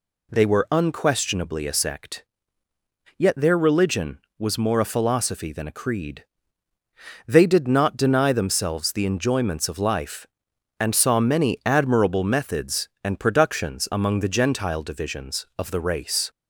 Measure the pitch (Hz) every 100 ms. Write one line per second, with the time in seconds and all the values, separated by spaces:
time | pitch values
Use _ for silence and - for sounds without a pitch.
0 | _ _ _ 110 107 101 - 160 170 -
1 | 156 123 - 95 85 78 73 - 80 71
2 | - - _ _ _ _ _ _ _ _
3 | _ _ 180 139 151 175 160 151 180 113
4 | 76 71 _ _ 107 110 110 117 107 120
5 | 113 123 - 92 82 76 76 - 127 110
6 | 76 67 _ _ _ _ _ _ _ _
7 | - - - 151 185 180 127 135 147 -
8 | 135 131 139 120 95 - 90 80 - 104
9 | 98 95 120 131 117 78 - 80 104 98
10 | 73 - - _ _ _ _ _ 113 -
11 | 131 113 117 156 135 87 113 139 135 120
12 | 98 95 95 131 - 78 67 - - _
13 | 98 95 117 110 156 - 78 65 - 101
14 | 101 104 101 107 131 135 98 80 76 78
15 | 76 71 67 - - - 92 90 85 78
16 | - - - _